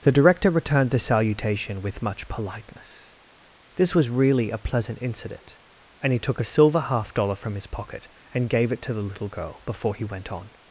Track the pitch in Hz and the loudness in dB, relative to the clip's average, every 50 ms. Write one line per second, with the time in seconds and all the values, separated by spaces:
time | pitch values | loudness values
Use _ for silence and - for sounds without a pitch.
0 | - 143 131 143 139 175 180 - - 196 165 165 - - 147 139 135 120 131 120 | 4 4 4 8 6 6 6 6 2 2 2 2 0 2 2 2 2 2 2 0
1 | - - 123 110 110 110 104 - - 110 104 104 - - 101 95 95 101 - - | 2 2 2 2 2 2 0 -2 -2 -2 -2 -2 -4 -8 -8 -6 -6 -6 -6 -4
2 | 117 107 95 - - - - - 107 95 92 110 - - - - - - - - | -6 -6 -6 -8 -10 -10 -8 -6 -6 -8 -8 -12 -14 -18 -20 -18 -16 -16 -16 -16
3 | - - - - - _ - - - - - _ - - - - 185 175 - 175 | -16 -20 -20 -20 -20 _ -20 -20 -20 -20 -20 _ -20 -12 0 0 0 2 4 2
4 | 143 117 120 127 135 135 135 127 113 104 110 110 - - - 120 113 - 113 - | 2 2 2 4 4 4 4 2 0 0 -4 -6 -4 -2 -2 0 -2 -2 -6 -6
5 | 123 127 113 - - - - - - - - - _ _ - - - - - _ | -6 -6 -4 -6 -8 -8 -12 -12 -16 -20 -20 -20 _ _ -20 -20 -20 -20 -14 _
6 | - 135 127 117 - - 123 - 117 - - - 151 151 151 165 139 120 131 117 | 0 0 0 2 0 -2 -2 0 0 2 6 6 6 6 6 0 -2 0 -2 -2
7 | 104 - - - 104 101 98 - - 110 101 101 - - - - 110 - - - | -2 -2 -2 0 0 0 -2 -4 -6 -8 -6 -8 -8 -8 -8 -10 -10 -10 -14 -16
8 | - - - - - - - 127 123 113 - 117 120 113 120 113 - - 120 107 | -16 -18 -20 -20 -20 -8 -4 -4 -2 0 2 2 2 2 0 -4 -4 -6 -4 -4
9 | 101 98 98 - 104 101 - - 80 80 - - - - 107 - - 110 101 - | -4 -6 -6 -6 -8 -6 -6 -8 -8 -8 -10 -10 -8 -8 -8 -2 -2 -4 -2 -2
10 | 110 104 101 95 98 - 101 87 95 104 - - - - | -6 -6 -6 -10 -8 -8 -10 -10 -10 -14 -20 -20 -20 -20